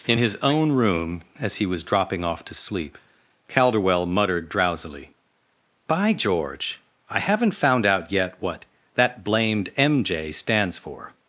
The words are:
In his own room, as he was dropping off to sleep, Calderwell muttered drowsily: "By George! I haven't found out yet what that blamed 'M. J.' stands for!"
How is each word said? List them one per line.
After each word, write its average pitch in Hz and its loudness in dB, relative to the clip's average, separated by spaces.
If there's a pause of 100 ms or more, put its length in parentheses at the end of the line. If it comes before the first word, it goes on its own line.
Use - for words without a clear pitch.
In 117 4
his 113 2
own 151 2
room, 87 0 (160)
as 107 -4
he 107 -2
was 90 -2
dropping 95 0
off 82 -4
to - -14
sleep, 85 -6 (500)
Calderwell 98 2
muttered 90 0
drowsily: 82 -2 (760)
"By 196 2
George! 82 -2 (280)
I 107 -2
haven't 214 2
found 127 2
out 95 0
yet 92 0
what 87 -6 (280)
that 120 0
blamed 107 0
'M. 139 2
J.' 80 -4
stands 104 -2
for!" - -14 (140)